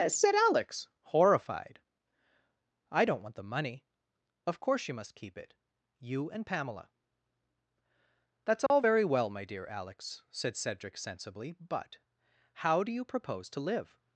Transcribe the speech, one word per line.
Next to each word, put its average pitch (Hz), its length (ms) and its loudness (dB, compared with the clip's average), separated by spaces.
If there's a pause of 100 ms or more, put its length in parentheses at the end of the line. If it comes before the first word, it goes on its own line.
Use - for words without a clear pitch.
said - 260 4
Alex, 415 540 2 (140)
horrified. - 760 2 (1120)
"I 185 140 4
don't 143 160 -2
want 107 140 -14
the - 80 -12
money. 123 420 -6 (600)
Of 170 120 -4
course, 262 280 0
you 135 80 -6
must 110 180 -12
keep - 240 -14
it - 160 -16 (460)
you 135 320 -4
and 220 160 -8
Pamela." 131 420 -6 (1600)
"That's - 180 2
all 285 180 6
very 220 260 6
well, 127 240 4
my 101 160 -6
dear 95 220 -8
Alex," 95 640 -10
said 117 240 -4
Cedric 101 440 -6
sensibly, 104 540 -10
"but 165 440 -10 (640)
how 170 220 4
do 233 100 -4
you 247 140 -6
propose 98 420 -6
to - 120 -6
live? 185 360 -4 (180)